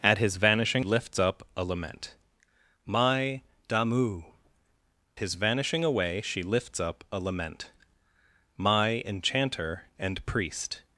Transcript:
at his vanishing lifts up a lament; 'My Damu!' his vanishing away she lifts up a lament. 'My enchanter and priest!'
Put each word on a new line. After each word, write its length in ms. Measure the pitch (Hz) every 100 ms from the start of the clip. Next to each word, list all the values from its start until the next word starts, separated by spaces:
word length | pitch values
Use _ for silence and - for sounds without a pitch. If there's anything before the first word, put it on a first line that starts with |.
at 160 | 104 104
his 180 | 107 95
vanishing 500 | 107 110 113 131
lifts 360 | 98 113 - -
up 280 | 92 - - -
a 80 |
lament; 520 | 90 90 78 - - - _ _ _ _ _ _
'My 580 | - 107 127 131 135 131 _ _ -
Damu!' 560 | 110 113 120 120 90 80 _ _ _ _ _ _ _ _ -
his 160 | 98
vanishing 500 | 85 107 123 139 165
away 380 | 165 120 87 92
she 200 | - 101
lifts 380 | 87 120 - -
up 240 | 85 - -
a 80 | 98
lament. 520 | 95 92 80 - - _ _ _ _ _ _ _ _ -
'My 460 | 98 107 107 113
enchanter 800 | - 98 - 131 135 - 80 85 - -
and 260 | 95 95 -
priest!' 580 | 120 82 - - - _